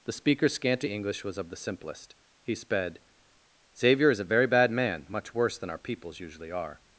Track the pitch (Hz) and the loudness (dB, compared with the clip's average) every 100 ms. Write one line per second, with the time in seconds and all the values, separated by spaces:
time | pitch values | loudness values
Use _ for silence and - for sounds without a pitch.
0 | - - - 139 143 - 127 127 101 104 | -8 -2 0 4 2 2 0 0 -2 -4
1 | 101 98 104 92 85 92 - 92 78 73 | -4 -4 -6 -6 -8 -8 -8 -8 -10 -12
2 | - - _ _ - 110 - 101 90 82 | -16 -20 _ _ -6 -6 -2 -2 -2 -8
3 | _ _ _ _ _ _ _ - 120 135 | _ _ _ _ _ _ _ 2 4 6
4 | 147 104 90 110 127 123 120 117 123 82 | 6 4 2 2 6 6 4 2 -2 -2
5 | 67 104 - 117 120 - 92 80 - 117 | -6 -8 -6 0 0 -2 -8 -8 -8 -8
6 | 85 82 87 78 82 87 80 73 _ | -10 -12 -14 -12 -8 -6 -6 -12 _